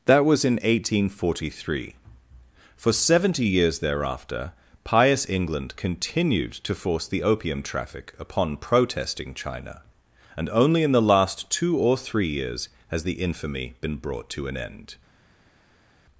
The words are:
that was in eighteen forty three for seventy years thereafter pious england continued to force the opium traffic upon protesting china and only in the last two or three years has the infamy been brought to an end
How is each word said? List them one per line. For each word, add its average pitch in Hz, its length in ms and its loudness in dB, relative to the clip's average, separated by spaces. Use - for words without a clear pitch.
that 143 200 6
was 151 180 4
in 123 200 2
eighteen 110 480 2
forty 82 380 -2
three 69 440 -6
for - 160 0
seventy 170 540 2
years 87 340 4
thereafter 71 720 -4
pious 127 460 4
england 80 460 -2
continued 92 800 -2
to - 200 -6
force 85 340 -4
the 92 140 -2
opium 80 400 0
traffic 69 560 -10
upon 80 400 -2
protesting 71 760 -2
china - 480 -10
and 80 140 -4
only 147 320 4
in 151 100 2
the 120 120 6
last 98 480 4
two 170 260 0
or 123 200 4
three 101 320 -2
years 65 380 -4
has 82 160 -4
the 87 180 -4
infamy 71 580 -4
been 76 180 -4
brought 67 340 -6
to 69 160 -6
an 65 100 -6
end - 380 -12